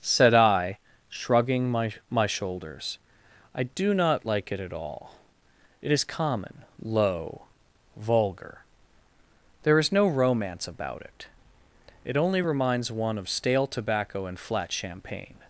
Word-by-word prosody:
said 120 -3 +6
I, 100 -4 +5 0.3
shrugging 125 +1 +1
my 115 -2 -1 0.2
my 115 -2 +2
shoulders. 90 -6 -5 0.6
"I 125 - -1
do 190 +11 -1
not 170 - +2
like 105 -3 -2
it 100 - -5
at 90 - -9
all; - - -11 0.6
it - - -4
is 145 -3 +4
common, 125 - -4 0.2
low, 105 -7 -1 0.6
vulgar. 110 -4 0 1.1
There 155 0 +6
is 155 +3 +2
no 200 +1 +5
romance 125 - 0
about - - -9
it; - - -18 0.8
it 125 +3 -4
only 180 +4 +2
reminds 130 -7 0
one 110 -1 -3
of 95 -2 -8
stale 135 +2 +2
tobacco 105 -6 -3
and 90 0 -10
flat - - -4
champagne." - - -8
115 Hz, 130 wpm, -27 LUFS, 100-135 Hz, 1.1 s, said